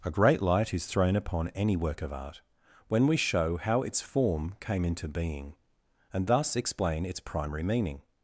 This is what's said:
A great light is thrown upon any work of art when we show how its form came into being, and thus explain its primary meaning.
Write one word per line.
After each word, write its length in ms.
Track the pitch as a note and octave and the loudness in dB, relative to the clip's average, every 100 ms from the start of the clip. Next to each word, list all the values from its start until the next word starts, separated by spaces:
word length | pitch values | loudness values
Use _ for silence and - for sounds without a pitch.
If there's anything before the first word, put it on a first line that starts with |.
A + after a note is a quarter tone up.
A 80 | F2+ | -4
great 320 | D#2+ A2 D#3+ | 4 6 6
light 320 | F#2 F2+ F2+ | 4 4 2
is 120 | F2+ | -2
thrown 320 | - G2 F#2 G2+ | -2 2 4 2
upon 320 | - F2 E2 | 0 -4 -4
any 260 | F#2+ G#2 | 0 0
work 260 | F2+ D#2+ D2 | 2 0 -4
of 120 | C#2+ | -6
art 260 | C#2 C#2 - _ _ _ - _ | -8 -10 -14 _ _ _ -20 _
when 180 | A2 | 2
we 120 | C#3 D#3+ | 2 2
show 400 | - F#2 E2 E2+ | 0 0 0 0
how 260 | A2 A#2 | 0 0
its 160 | - - | 0 -6
form 560 | - C#3 A#2+ D#2+ D#2+ G2+ | -4 0 2 0 -4 -6
came 240 | - F#2+ | -4 0
into 240 | F2 E2 D#2+ | 0 -2 -4
being, 460 | E2 E2 D2 C#2+ - _ _ _ _ _ | -4 -4 -6 -10 -16 _ _ _ _ _
and 120 | F#2+ | -4
thus 300 | F#2 B2 D3+ | 2 2 2
explain 500 | - - - F2+ D#2+ | -2 -4 -2 0 0
its 140 | F2+ - | -4 -6
primary 440 | - E2 D2 D2+ | -6 -4 -4 -2
meaning. 380 | F2 A#2+ F2+ C#2+ _ _ | 0 0 -2 -4 _ _